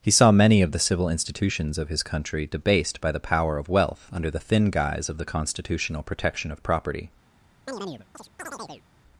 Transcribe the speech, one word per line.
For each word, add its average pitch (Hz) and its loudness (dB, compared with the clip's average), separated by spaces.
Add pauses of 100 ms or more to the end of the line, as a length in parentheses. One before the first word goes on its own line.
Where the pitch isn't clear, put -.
He 107 2
saw 113 8
many 104 8
of 82 0
the 85 -6
civil 90 0
institutions 80 -4
of 76 -6
his 78 -2
country 76 -4
debased 82 0
by 80 0
the 76 -4
power 80 0
of 73 -10
wealth 92 0
under 80 -4
the 78 -6
thin 107 2
guise 73 -2
of 78 -10
the 80 -6
constitutional - -4
protection - -6
of - -14
property. 85 -4 (2000)